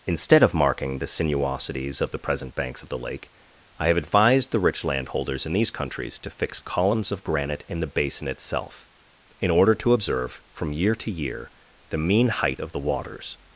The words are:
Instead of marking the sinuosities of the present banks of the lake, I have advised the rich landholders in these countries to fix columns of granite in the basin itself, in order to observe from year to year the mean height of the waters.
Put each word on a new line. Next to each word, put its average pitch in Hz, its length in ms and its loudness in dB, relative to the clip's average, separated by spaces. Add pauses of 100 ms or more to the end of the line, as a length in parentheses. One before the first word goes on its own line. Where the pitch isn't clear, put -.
Instead 139 340 6
of 107 120 6
marking 69 440 2
the 69 100 -4
sinuosities 69 920 -2
of 78 100 -2
the 69 80 -6
present 69 360 -4
banks 64 260 -4
of - 80 -18
the 67 80 -6
lake, 62 320 -8 (480)
I 80 100 2
have 85 100 6
advised 110 540 4
the 113 80 0
rich 87 240 2
landholders 67 640 -2
in 78 80 -2
these 107 180 2
countries - 480 -6
to - 100 -10
fix - 300 -4
columns 101 520 0
of 95 120 -6
granite 73 440 -2
in 85 140 -4
the 80 60 -2
basin 71 400 -2
itself, - 600 -6 (520)
in 92 120 2
order 101 240 6
to 117 180 2
observe 67 500 0 (100)
from 76 220 -4
year 95 220 2
to - 160 -6
year 64 400 -6 (380)
the 82 80 -4
mean 101 320 4
height 71 320 -2
of 80 140 -8
the 73 60 -4
waters. - 600 -6 (160)